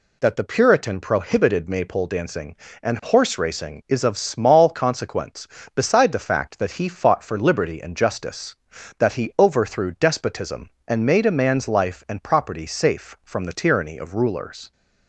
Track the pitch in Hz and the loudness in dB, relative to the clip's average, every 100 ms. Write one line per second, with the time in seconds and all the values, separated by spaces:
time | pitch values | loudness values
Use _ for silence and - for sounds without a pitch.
0 | _ _ 117 - 104 - 247 175 120 95 | _ _ 0 0 -4 2 6 4 2 -8
1 | - 104 - 233 139 95 82 95 87 98 | 0 -2 2 2 2 2 -2 -4 -4 -4
2 | 90 92 85 85 76 - - - - 113 | -4 -4 -6 -10 -12 -16 -20 -8 -6 -4
3 | - 240 254 - 82 - 78 76 _ 131 | 2 2 2 -2 -4 -4 -10 -14 _ 0
4 | 123 101 - - 117 160 165 - 127 123 | 0 -2 -10 0 6 6 6 4 -2 -2
5 | 104 98 67 - - - - - - 226 | -6 -6 -6 -14 -20 -20 -6 -4 2 4
6 | 277 98 - 82 69 - 101 - 175 - | 4 0 -2 -2 -2 -6 -6 -4 -6 2
7 | 127 101 - 107 135 135 85 80 85 87 | 2 2 -2 -2 0 0 -2 -6 -10 0
8 | 113 - - - - _ _ - - - | 0 0 -10 -12 -16 _ _ -20 -20 0
9 | 107 - 113 - 196 135 104 - 92 85 | 0 0 -2 4 4 4 0 -2 -6 0
10 | 160 - 117 - 90 64 - _ - 117 | 0 2 -6 -6 -10 -10 -12 _ -4 0
11 | 113 185 220 156 131 135 123 107 92 90 | 2 2 2 0 0 0 0 0 0 -4
12 | - 104 - 156 - 80 78 - 156 78 | -10 -10 0 0 0 -10 -10 0 0 0
13 | - - _ 107 90 - 170 120 78 80 | -10 -20 _ -6 -6 -2 0 0 -2 -10
14 | 85 101 120 85 - - - _ _ _ | -8 -2 -2 -2 -10 -16 -20 _ _ _